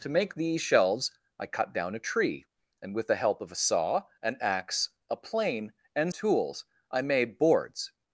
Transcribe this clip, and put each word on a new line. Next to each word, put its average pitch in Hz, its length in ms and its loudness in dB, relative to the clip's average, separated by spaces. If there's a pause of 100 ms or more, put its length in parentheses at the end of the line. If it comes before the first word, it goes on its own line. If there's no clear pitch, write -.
To - 80 -8
make 185 240 0
these 165 280 -2
shelves 110 500 4 (280)
I 101 60 -6
cut - 280 -4
down 92 200 -4
a 113 60 -8
tree, 123 460 -2 (360)
and 98 140 -10
with 110 140 -4
the 104 100 2
help 104 240 0
of 87 100 -10
a 87 60 -10
saw, 101 460 0 (200)
an 117 180 -2
axe, 95 500 -2 (180)
a 113 80 -4
plane, 139 560 -4 (220)
and 165 200 0
tools, 135 560 0 (260)
I 127 100 0
made 127 380 0
boards. 127 540 2 (200)